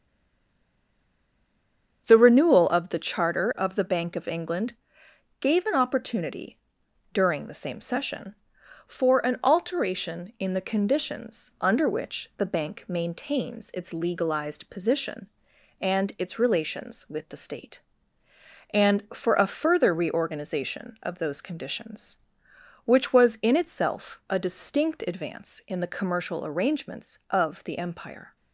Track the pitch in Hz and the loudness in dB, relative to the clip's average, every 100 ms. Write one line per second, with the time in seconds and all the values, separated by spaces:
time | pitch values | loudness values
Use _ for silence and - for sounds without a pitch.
0 | _ _ _ _ _ _ _ _ _ _ | _ _ _ _ _ _ _ _ _ _
1 | _ _ _ _ _ _ _ _ _ _ | _ _ _ _ _ _ _ _ _ _
2 | - 226 240 240 339 208 165 170 170 165 | 6 10 10 10 8 6 6 2 0 -6
3 | - - 170 170 196 - 190 208 190 175 | -4 0 0 0 -2 -2 -2 -2 -2 -2
4 | 170 170 - 170 165 170 233 - _ _ | -2 -6 -6 -6 -4 -4 -4 -8 _ _
5 | - _ _ _ 262 339 381 311 254 269 | -20 _ _ _ 0 2 2 0 0 -2
6 | - 208 160 - - _ _ _ _ _ | -2 -4 -4 -8 -14 _ _ _ _ _
7 | _ - 190 147 147 143 - - - - | _ 0 2 0 -6 -10 -10 -8 -6 -4
8 | 277 - 196 - _ _ - - _ - | -4 -8 -12 -18 _ _ -20 -20 _ 0
9 | 254 254 254 247 - 330 - 359 196 185 | 4 4 2 0 4 2 2 -2 -2 -2
10 | - 170 180 _ 190 185 185 214 202 294 | -4 -6 -10 _ -4 -2 -2 0 2 2
11 | - - - - - _ 185 233 294 123 | 0 -8 -8 -8 -8 _ 0 2 2 0
12 | 123 - - - 175 165 151 - - 175 | -6 -10 -12 -4 -2 -2 -4 -8 -6 -4
13 | 170 170 - 277 160 - - 185 - 165 | -2 -6 -4 -4 -4 -8 -10 -10 -8 -4
14 | 170 175 165 151 147 - - - 190 285 | -2 -2 -2 -2 -4 -10 -12 -4 0 0
15 | - - 190 _ _ _ _ _ 185 190 | -2 -10 -18 _ _ _ _ _ -2 0
16 | 196 - 180 - 240 180 156 - - - | -2 -4 -6 0 2 2 0 -8 -8 -10
17 | - 151 - 147 - 139 - - _ _ | -6 -10 -8 -8 -8 -8 -12 -20 _ _
18 | _ _ _ _ - - _ 208 202 202 | _ _ _ _ -20 -20 _ 4 4 4
19 | - - - - 196 - 311 349 226 165 | -2 -4 2 4 4 2 2 4 4 2
20 | 170 170 160 151 147 151 135 - - - | 0 0 -2 -4 -4 -4 -4 -8 -12 -8
21 | - 180 156 143 - 165 135 - - 214 | -8 -4 -4 -4 -8 -10 -6 -8 -8 -6
22 | - - _ _ _ - - - - 254 | -6 -8 _ _ _ -20 -20 -10 2 2
23 | - 254 240 226 220 294 339 - 165 - | 6 6 6 4 2 2 0 -2 -2 -2
24 | - - _ 190 180 - - 285 320 311 | -12 -18 _ -2 -2 -2 0 0 0 -2
25 | - 175 151 - - - - 185 175 - | -8 -6 -10 -10 -10 -10 -6 -6 -4 -4
26 | 185 175 - 165 151 147 233 311 - - | -2 -2 -2 -6 -4 -2 0 -2 -6 -12
27 | - - _ 190 160 175 - - 175 170 | -10 -12 _ 0 0 -2 -10 -6 -6 -8
28 | - - - _ _ | -14 -16 -20 _ _